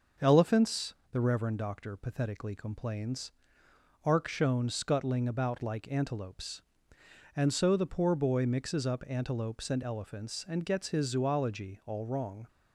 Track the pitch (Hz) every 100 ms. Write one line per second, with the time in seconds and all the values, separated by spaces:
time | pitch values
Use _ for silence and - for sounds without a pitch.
0 | _ _ 139 151 175 226 226 - - -
1 | _ 127 120 120 113 107 107 101 107 101
2 | 123 - 113 104 107 101 107 107 120 107
3 | 110 127 - _ _ _ _ _ _ _
4 | 151 160 - - 143 123 120 - - 143
5 | 131 127 123 117 123 120 117 110 - 139
6 | 139 113 92 - - - _ _ _ -
7 | - - - - 143 - 180 190 180 -
8 | 175 160 139 127 127 127 - 165 127 123
9 | - 127 127 120 113 113 - 131 123 110
10 | 98 107 110 - - 170 170 190 - 160
11 | 139 127 131 147 127 104 98 98 - 107
12 | 113 135 113 101 117 _ _